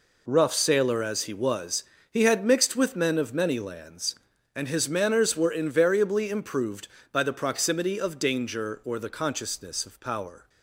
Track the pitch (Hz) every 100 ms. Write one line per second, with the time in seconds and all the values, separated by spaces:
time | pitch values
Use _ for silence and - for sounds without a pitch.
0 | _ _ - 147 147 - - 139 127 117
1 | 110 107 - 98 127 107 87 - - _
2 | _ 233 226 214 208 262 - 233 254 180
3 | 165 160 123 135 175 123 98 87 78 85
4 | - - _ _ _ - 139 160 131 170
5 | 208 220 220 156 165 160 156 139 170 196
6 | 202 208 214 208 - 143 113 101 - -
7 | _ 139 139 135 139 123 - 165 180 202
8 | 196 147 143 131 117 110 110 110 127 117
9 | 110 - 156 127 110 - 92 - - -
10 | 123 113 92 85 _ _